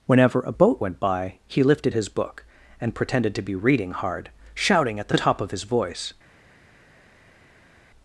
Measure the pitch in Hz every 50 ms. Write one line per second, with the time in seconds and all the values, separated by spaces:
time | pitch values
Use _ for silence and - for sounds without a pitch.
0 | _ - 131 127 127 123 - 127 - - 113 - 175 226 - - - 95 87 -
1 | - 98 92 92 92 92 - _ _ _ - 143 131 135 151 - - 131 95 113
2 | 101 - _ 113 - - - - - - _ _ - - - - 120 117 - -
3 | 120 - - 127 110 107 95 117 101 101 98 92 101 127 147 120 95 90 90 -
4 | - 95 85 90 92 - - _ - - - - - - 202 170 147 117 107 104
5 | 101 - - 156 - 143 123 - 110 92 - 95 98 104 120 120 101 87 85 -
6 | - - - _ _ _ _ _ _ _ _ _ _ _ _ _ _ _ _ _
7 | _ _ _ _ _ _ _ _ _ _ _ _ _ _ _ _ _ _ _ -